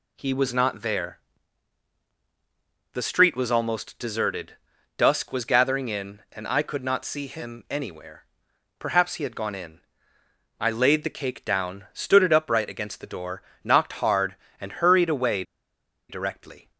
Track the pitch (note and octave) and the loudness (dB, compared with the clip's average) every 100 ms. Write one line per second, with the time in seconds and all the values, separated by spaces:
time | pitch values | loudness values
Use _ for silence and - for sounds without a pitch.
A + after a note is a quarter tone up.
0 | _ _ C3+ C3+ B2+ B2 B2+ G#2 A2 G2+ | _ _ -4 0 2 2 0 0 -2 -2
1 | F2 - _ _ _ _ _ _ _ _ | -4 -10 _ _ _ _ _ _ _ _
2 | _ _ _ _ _ _ _ _ _ B2 | _ _ _ _ _ _ _ _ _ -6
3 | - - F3+ - A#2+ A#2 A2+ A2 - - | -2 4 4 4 0 2 2 -4 -6 -8
4 | A#2 G#2+ G#2 F2+ E2 - _ _ _ - | -6 0 -2 -2 -10 -18 _ _ _ 2
5 | B2 D3 - B2+ A#2+ B2 B2+ C3+ B2+ G#2 | 2 2 -4 -6 2 2 2 -2 -4 -6
6 | G2 G#2 _ - A2 C3+ D3 C#3+ B2+ C3 | -6 -14 _ -12 -2 -2 -2 -6 -4 -4
7 | - D3 C#3 - A#2+ A#2 - C#3+ A2+ D#2 | -6 -8 -8 -10 -10 -12 -8 -6 -6 -10
8 | D#2 D#2 _ _ _ _ _ _ C#3 F3 | -16 -18 _ _ _ _ _ _ 0 0
9 | F3 - C#3 A#2 G#2+ G2 E2 D#2+ _ _ | 0 -4 -6 -4 -6 -6 -10 -16 _ _
10 | _ _ _ _ _ _ A2+ A2+ C3 D#3 | _ _ _ _ _ _ -4 2 2 2
11 | D3+ - C3 B2+ - G2 F#2 G2 - - | -2 -6 -8 -6 -4 -2 -4 -8 -16 -14
12 | - G3 F3+ D#3 - A2+ G#2+ G#2 G#2+ - | 4 6 8 4 4 0 0 -6 -8 -8
13 | G2+ F#2+ F2+ F#2 _ _ A2 C#3 - - | -10 -6 -6 -8 _ _ 4 4 4 -2
14 | A2+ G2 F#2+ - _ _ G2+ - F3 F#3 | 2 2 0 -6 _ _ -12 0 4 4
15 | E3 C#3+ B2 G2+ F#2 _ _ _ _ _ | 4 0 0 0 -4 _ _ _ _ _
16 | _ F#2+ F#2+ - D#2+ D2+ _ | _ -6 -6 -6 -20 -20 _